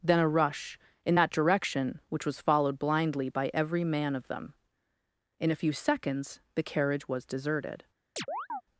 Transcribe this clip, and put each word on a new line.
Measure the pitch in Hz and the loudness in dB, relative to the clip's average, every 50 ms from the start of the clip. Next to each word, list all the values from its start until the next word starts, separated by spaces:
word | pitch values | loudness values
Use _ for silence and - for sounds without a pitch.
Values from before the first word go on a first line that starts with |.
| - | 4
Then | 165 175 170 | 6 6 6
a | 165 | 6
rush | 156 151 160 156 147 147 - - - - - _ _ _ _ _ | 4 4 4 2 2 0 -6 -12 -12 -14 -16 _ _ _ _ _
in | - 170 | 2 4
that | 170 170 - | 4 4 4
direction | - 160 151 165 190 196 - - - 139 135 127 131 - _ _ | 2 2 4 4 2 2 0 -2 -2 -2 -2 -2 -6 -8 _ _
which | 160 151 - | -8 -4 -4
was | 151 139 - | -4 -4 -2
followed | - - 151 151 143 139 139 131 | 2 2 4 4 4 2 0 -2
blindly | 147 147 151 156 160 160 143 139 135 131 | 0 0 2 2 2 0 0 -2 -4 -2
by | - 135 135 135 | -2 -2 -2 0
every | - - 156 156 170 175 175 | 0 -2 -2 0 0 0 0
man | 165 156 147 147 143 139 | 0 0 0 0 -2 -2
of | 131 - | -4 -4
them. | _ - - - - - _ _ _ _ _ _ _ _ _ _ _ _ _ _ _ _ _ | _ -8 -8 -8 -14 -16 _ _ _ _ _ _ _ _ _ _ _ _ _ _ _ _ _
In | 175 160 | -2 -2
a | 160 | -2
few | - - 156 143 | 0 -2 -2 -2
seconds | - - - - - - 156 135 139 139 - - - _ _ _ | 0 0 0 0 0 0 -4 -4 -4 -6 -8 -14 -20 _ _ _
the | 160 156 | -4 -4
carriage | - - 156 143 143 143 139 - - | -2 0 0 0 0 0 -2 -4 -4
was | 131 127 - | -6 -6 -4
deserted. | - 135 131 135 147 156 147 - - - - - _ _ _ _ _ _ - - - 659 1017 - - 906 762 _ _ _ | -6 -8 -4 -2 -2 -4 -4 -4 -6 -12 -12 -16 _ _ _ _ _ _ -10 -8 -8 -8 -8 -8 -8 -10 -12 _ _ _